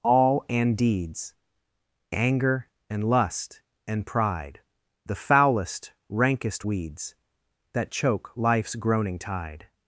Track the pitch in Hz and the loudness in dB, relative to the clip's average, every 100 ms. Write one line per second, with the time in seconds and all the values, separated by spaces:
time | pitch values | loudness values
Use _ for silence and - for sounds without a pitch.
0 | 117 127 131 139 - 120 120 110 120 98 | 4 4 4 2 0 0 0 2 2 2
1 | 82 - - _ _ _ _ _ _ _ | -2 -8 -14 _ _ _ _ _ _ _
2 | _ - 123 131 131 131 - _ _ 104 | _ -2 0 2 2 0 -4 _ _ -4
3 | 107 123 95 - - - _ _ - 110 | 2 2 2 -4 -12 -18 _ _ -6 -6
4 | - 120 107 87 73 - _ _ _ _ | -2 -2 0 -2 -8 -16 _ _ _ _
5 | - 98 - 143 143 117 87 - - _ | -8 -8 4 6 6 4 -2 -8 -16 _
6 | _ 107 127 135 110 - 104 101 82 78 | _ 0 0 0 -4 -4 -4 -4 -4 -10
7 | - _ _ _ _ _ _ 120 107 - | -16 _ _ _ _ _ _ -6 -4 -2
8 | 143 101 - 113 117 117 - 117 110 110 | 0 0 -4 -2 2 2 0 -4 0 0
9 | 101 90 104 92 80 78 - _ | 0 -6 -6 -8 -8 -14 -20 _